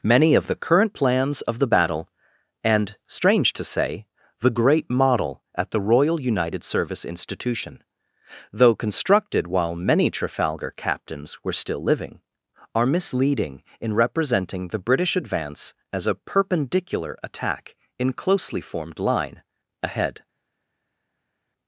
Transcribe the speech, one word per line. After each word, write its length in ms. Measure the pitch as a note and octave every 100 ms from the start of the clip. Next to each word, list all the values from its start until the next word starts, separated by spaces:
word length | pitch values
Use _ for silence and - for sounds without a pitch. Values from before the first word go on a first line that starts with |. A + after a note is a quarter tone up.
Many 300 | A2 B2 D#3+
of 140 | A#2 F2
the 80 |
current 400 | F#2 - F3 G#3+
plans 480 | - C3 B2+ C3+ D3
of 180 | - A#2
the 80 | C3
battle, 400 | G2+ E2+ D#2+ E2+ _ _ _ _ _
and, 320 | A2+ G#2+ G2+ -
strange 460 | _ - F#3 A3 B2
to 120 | -
say, 400 | F2+ - C#2 E2 - _ _ _
the 100 | B2
great 400 | A#2 A#2+ D#3+ -
model 520 | B2+ C3+ A#2+ D2+ C2+ _
at 160 | - -
the 100 | G#2+
Royal 400 | G2+ A#2+ D3+ E3
United 420 | B2+ G2+ E2+ F2
Service 400 | - G2+ D#2+ F2+
Institution 800 | B1+ F2 - F#2+ B2 A#2 - - _ _ _ _ _ - -
(though 220 | G#2 A#2+
constructed 720 | G#2+ G#2+ - - G#3 _ G2+ E2
while 280 | F2+ E2+
many 340 | E2+ F#2 E3 C#3
Trafalgar 640 | - E2+ - E2 D#2 C#2 -
captains 640 | - C#2+ - D2+ D2 -
were 220 | F#2+ E2
still 180 | - D2
living), 380 | F2 C#3+ D2+ - _ _ _ _ -
are 120 | A2+
misleading 760 | B2 E3+ - B2+ C#3 B2+ D#2+ C2+ _ _
in 140 | A2+
representing 760 | G#2+ A#2 E3 D3 A2 F2+ F#2 F2+
the 100 | G#2+
British 380 | - C#3+ F3+ F#3
advance 560 | A#2 F2+ D2 D2 - _ _
as 160 | F#2+ F2+
a 80 |
perpendicular 1040 | G2 - G3 F#3+ F3 C3+ F#3 F3+ F2+ D#2+ -
attack 540 | - - A2 D2 - _ _ _
in 160 | B2+
closely 480 | - - G3 - F2+
formed 380 | - F2 D#2+ D#2+
line 420 | G2+ A2+ C#2+ C#2+ _ _ _ _
ahead. 380 | - A2+ D#2+ - _ _ _ _ _ _ _ _ _ _ _ _ _ _